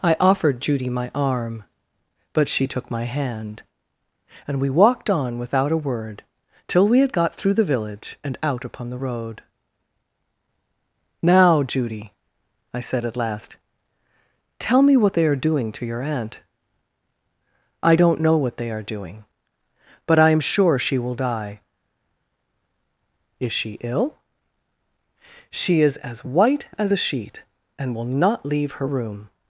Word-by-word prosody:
I 165 -2 +4
offered 175 -9 +3
Judy 140 -3 -1
my 125 0 -4
arm, 120 -6 -2 0.7
but 150 -2 +2
she 135 - +2
took 130 -1 -7
my 115 -1 -4
hand, 120 -4 -6 0.9
and 140 -1 -3
we 135 +1 0
walked 205 - +4
on 130 -10 -1
without 135 +4 -1
a 160 -1 0
word 110 -6 -6 0.4
till 185 +3 +4
we 240 +4 +5
had 270 -1 +3
got 170 -2 0
through 195 -1 0
the 210 -7 +1
village 105 -5 -5
and 135 -3 -6
out 135 -5 -2
upon 120 0 -10
the 125 - -7
road. 120 -4 -7 1.8
"Now, 175 -4 +6
Judy," 110 -5 -5 0.6
I 125 - -4
said 120 0 -3
at 120 +1 -5
last, 110 -2 -5 1.0
"tell 255 +4 +3
me 280 -1 +7
what 205 -7 +3
they 165 -1 +3
are 145 -3 0
doing 145 -9 0
to 120 - -8
your 115 +1 -5
aunt?" 130 -6 -5 1.4
"I 165 0 +6
don't 170 -2 +4
know 160 0 +4
what 125 -5 -3
they 120 -1 -5
are 110 -1 -6
doing. 105 -1 -10 0.8
But 160 -1 +5
I 160 0 +8
am 155 0 +4
sure 165 0 +4
she 130 0 0
will 125 0 -5
die." 110 -5 -4 1.8
"Is 125 -3 -3
she 110 -1 -3
ill?" 145 - -3 1.3
"She 170 -5 +2
is 150 -1 +3
as 125 -5 -11
white 205 - +2
as 205 -1 +1
a 200 - +3
sheet, 125 - -3 0.4
and 125 -4 -4
will 120 +2 -5
not 180 - +1
leave 145 -1 -2
her 135 - -4
room. 110 -6 -6
135 Hz, 150 wpm, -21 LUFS, 120-160 Hz, 1.8 s, I